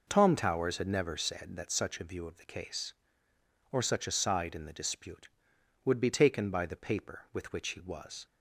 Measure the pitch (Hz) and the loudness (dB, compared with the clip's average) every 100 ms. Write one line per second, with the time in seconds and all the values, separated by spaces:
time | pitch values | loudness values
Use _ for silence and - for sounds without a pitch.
0 | _ 202 202 143 101 85 87 - 92 98 | _ 6 8 6 2 2 -2 -2 0 0
1 | 85 76 - 82 82 90 87 - 98 - | -2 -4 -4 -6 -10 -10 -4 -2 -2 -4
2 | 82 90 82 80 - - - - - - | -8 -8 -8 -12 -12 -12 -8 -8 -8 -12
3 | _ _ _ _ _ _ _ 135 - 110 | _ _ _ _ _ _ _ -2 0 0
4 | - - 110 92 85 82 76 76 - - | -2 -2 2 0 0 -8 -10 -6 -6 -6
5 | - - - _ _ _ _ _ - 123 | -12 -14 -18 _ _ _ _ _ 0 2
6 | 120 - 147 - 101 92 87 87 - 107 | 2 6 6 6 0 0 -2 -6 -2 -2
7 | - - - 92 - 90 - - 90 78 | -2 -16 -8 -8 -6 -6 -6 -8 -10 -10
8 | - - - _ | -10 -16 -16 _